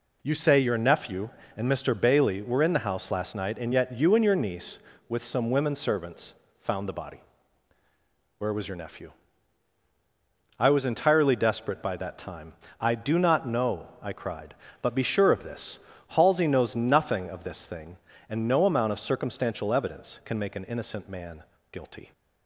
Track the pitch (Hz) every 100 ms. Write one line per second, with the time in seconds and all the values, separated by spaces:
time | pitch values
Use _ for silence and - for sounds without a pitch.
0 | _ _ 135 151 170 143 127 117 117 151
1 | - 92 110 - - - 120 135 - 110
2 | 120 143 123 95 107 127 160 165 110 110
3 | - 95 90 107 95 110 120 127 123 117
4 | 156 220 214 190 107 87 - - - -
5 | _ 117 - 127 117 131 151 143 - 101
6 | 85 85 - - _ _ - 101 101 85
7 | 76 - _ _ _ _ _ _ _ _
8 | _ _ _ _ 104 104 95 90 80 -
9 | 82 _ _ _ _ _ _ _ _ _
10 | _ _ _ _ _ _ 123 143 127 110
11 | 156 156 143 117 110 107 - 95 98 90
12 | 92 - - 85 80 - - - 117 117
13 | 104 135 - 156 127 117 127 87 - -
14 | 101 - 95 78 76 - - - 123 120
15 | 123 - 196 117 82 - - - - -
16 | _ - 180 180 160 135 117 120 120 147
17 | - 101 90 87 90 - - 85 78 92
18 | _ - - 110 113 135 196 147 110 104
19 | - 135 131 - 123 - 104 127 104 82
20 | - - - 110 101 98 95 120 107 104
21 | 92 95 87 80 - _ _ 87 - -
22 | - _ _ _